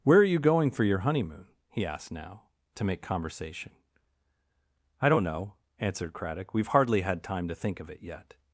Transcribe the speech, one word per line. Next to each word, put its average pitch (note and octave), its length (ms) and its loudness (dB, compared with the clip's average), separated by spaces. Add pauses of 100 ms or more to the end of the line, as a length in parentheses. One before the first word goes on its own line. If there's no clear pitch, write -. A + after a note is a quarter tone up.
"Where D#3 160 8
are G#3 40 8
you F3+ 160 4
going D3+ 320 4
for A#2+ 120 0
your G2 160 4
honeymoon?" G2 480 -2 (220)
he G#2 160 -4
asked D2+ 260 -10
now, E2+ 380 -14 (260)
to - 80 -6
make F#2 180 -2
conversation. D#2+ 720 -8 (1300)
"I C#3 80 4
don't B2 140 4
know," F2 320 -6 (220)
answered F#2 360 -4
Craddock. F2 400 -8
"We've A2 140 0
hardly A#2+ 340 4
had F2+ 200 -4
time F2+ 260 -4
to E2+ 80 -6
think - 240 -6
of D#2 100 -14
it D#2 120 -16
yet." - 340 -16 (180)